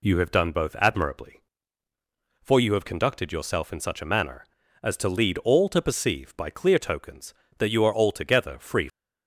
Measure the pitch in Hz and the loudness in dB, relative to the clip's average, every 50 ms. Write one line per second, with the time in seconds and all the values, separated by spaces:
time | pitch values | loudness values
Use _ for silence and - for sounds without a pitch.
0 | - 101 90 85 90 - - 92 85 85 76 85 80 76 - - 101 110 - 101 | 2 2 2 2 0 2 2 2 2 2 0 -2 -4 -4 -2 2 2 2 2 2
1 | 82 69 67 - 67 - - - _ _ _ _ _ _ _ _ _ _ _ _ | -2 -2 -4 -10 -16 -20 -20 -20 _ _ _ _ _ _ _ _ _ _ _ _
2 | _ _ _ _ _ _ _ _ _ - 135 131 123 107 101 98 - - 90 85 | _ _ _ _ _ _ _ _ _ 4 4 4 4 4 2 0 0 -4 -4 -2
3 | 113 139 - - 90 - 85 80 - - - 85 78 - - 78 - - 82 - | -2 -2 -2 -4 -8 -6 -6 -8 -6 -4 -4 -4 -4 -6 -8 -8 -6 -8 -8 -6
4 | - 76 98 110 85 67 64 - - _ _ _ _ _ _ _ - 110 98 - | -4 -2 0 0 0 -2 -8 -16 -20 _ _ _ _ _ _ _ -6 -6 -4 -2
5 | - 98 90 95 117 95 87 - - 113 131 165 196 196 - 175 - 147 127 - | -4 -2 0 0 0 0 0 -2 2 4 4 4 4 2 0 -2 -2 0 -4 -2
6 | - 123 85 67 65 - - - 80 76 _ - - 180 190 - - - 80 71 | -2 -2 -4 -4 -10 -16 -12 -10 -10 -10 _ -2 2 2 2 2 0 -4 -6 -6
7 | - - - - - - _ _ _ _ _ _ 113 107 110 113 107 107 101 110 | -8 -16 -20 -20 -20 -20 _ _ _ _ _ _ -2 0 2 4 4 4 4 4
8 | 110 104 - - - - 123 127 - 80 67 67 - - - 113 78 67 _ _ | 2 2 2 -2 -2 2 2 2 2 -2 -14 -14 -12 -4 -4 -4 -4 -4 _ _
9 | _ _ _ _ _ | _ _ _ _ _